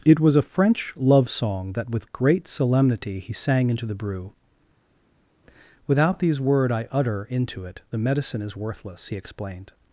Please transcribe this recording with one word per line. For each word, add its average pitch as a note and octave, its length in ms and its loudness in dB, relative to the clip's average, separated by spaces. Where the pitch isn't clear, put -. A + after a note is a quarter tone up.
It D3+ 160 8
was D#3 160 4
a - 60 6
French - 560 0
love C3+ 320 6
song F#2+ 440 -4
that A#2+ 180 -6
with A2+ 200 -6
great D#3+ 360 0
solemnity B2 720 0
he G2+ 140 -10
sang C3 360 0
into A#2 160 -2
the G#2+ 80 -6
brew. G2 380 -8
"Without D3+ 320 2
these D#3+ 200 0
word C3+ 320 2
I A2+ 200 -2
utter A#2 400 -2
into B2 340 -4
it, F2+ 240 -16
the A#2 80 -6
medicine B2 460 -2
is G#2 120 -10
worthless," G2+ 520 -10
he - 80 -8
explained. F#2+ 560 -12